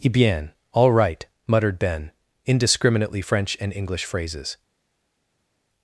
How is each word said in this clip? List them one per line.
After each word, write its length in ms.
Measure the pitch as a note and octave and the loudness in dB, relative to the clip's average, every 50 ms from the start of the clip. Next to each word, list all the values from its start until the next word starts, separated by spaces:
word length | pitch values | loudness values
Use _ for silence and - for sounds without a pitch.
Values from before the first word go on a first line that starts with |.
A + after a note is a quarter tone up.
| - | 0
"Eh 60 | C3 | 2
bien! 400 | G#2 B2+ A#2+ A2 F#2 D#2 D2+ D#2 _ _ _ _ | 4 4 4 4 2 0 -4 -10 _ _ _ _
all 200 | - A#2 B2 C3 | 2 4 4 6
right!" 360 | A#2 A2+ G#2+ F2+ D#2+ _ - _ _ _ _ | 6 4 2 2 -2 _ -16 _ _ _ _
muttered 320 | - A2+ A2 G#2+ G#2 F#2 | 0 0 2 2 0 -2
Ben, 340 | F2 G#2 F2+ E2 D#2 D2+ D#2 _ _ _ _ _ _ _ | -2 -2 -2 -2 -6 -8 -14 _ _ _ _ _ _ _
indiscriminately 720 | - C3 B2+ A#2+ A2+ - - - B2 A2+ G#2+ G#2+ G#2 - G2+ | 0 0 2 2 0 0 2 2 2 2 2 -2 -2 -4 -8
French 380 | F#2 - A2+ G#2 G2 - - - | -2 -2 -2 -2 0 -4 -6 -8
and 140 | G#2+ G2+ | -8 -8
English 320 | F#2+ G2+ G2 F2+ F2+ E2+ - | -6 -8 -6 -6 -6 -6 -6
phrases. 520 | - - F2+ E2 D#2+ E2 D2 C2+ - - _ _ _ _ _ _ _ _ _ _ _ _ _ _ _ _ _ _ _ _ _ _ _ _ _ | -6 -6 -6 -6 -6 -8 -10 -12 -12 -14 _ _ _ _ _ _ _ _ _ _ _ _ _ _ _ _ _ _ _ _ _ _ _ _ _